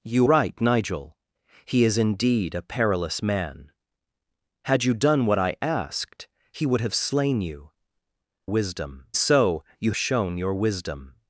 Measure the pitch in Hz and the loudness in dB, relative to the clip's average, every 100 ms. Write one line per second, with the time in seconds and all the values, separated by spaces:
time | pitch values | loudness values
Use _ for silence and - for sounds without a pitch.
0 | 113 120 123 156 104 - 117 120 101 82 | 0 2 4 4 2 0 2 2 0 -8
1 | 69 _ _ _ _ _ - 127 113 107 | -8 _ _ _ _ _ -2 2 4 4
2 | 110 98 123 120 85 87 - 127 110 92 | 0 2 0 0 -2 -6 -8 -2 0 0
3 | 85 - 104 101 82 71 73 _ _ _ | -2 -4 -2 -2 -4 -10 -20 _ _ _
4 | _ _ _ _ _ _ - 135 123 113 | _ _ _ _ _ _ -2 0 2 2
5 | 143 147 113 101 92 - 151 151 73 - | 2 4 2 2 0 -2 -4 -4 -4 -8
6 | - - - _ _ - 147 123 110 - | -10 -14 -20 _ _ -4 0 0 0 -4
7 | - 139 143 123 87 73 71 _ _ _ | -2 0 0 0 -2 -8 -16 _ _ _
8 | _ _ _ _ - 107 98 87 71 67 | _ _ _ _ -2 0 0 -6 -8 -10
9 | - - - 143 104 80 _ _ 110 104 | -8 -4 2 4 4 0 _ _ -2 -2
10 | - 127 95 87 92 98 110 95 82 71 | -2 -2 0 -2 -2 0 0 -2 -6 -10
11 | 65 64 | -12 _